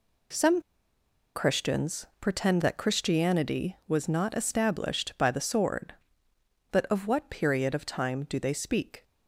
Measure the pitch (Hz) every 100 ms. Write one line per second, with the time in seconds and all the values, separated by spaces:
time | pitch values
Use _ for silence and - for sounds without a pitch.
0 | _ _ _ - 311 349 - _ _ _
1 | _ _ _ - 147 - - 135 147 -
2 | - _ - - 196 180 160 - - -
3 | - 160 170 180 131 131 185 - - 156
4 | 156 160 202 - - 226 220 160 - -
5 | - - 131 131 - 226 190 - - -
6 | _ _ _ _ _ _ _ 190 - 202
7 | 202 277 - - 151 135 131 147 - -
8 | 127 131 147 135 135 147 - 220 - -
9 | _ _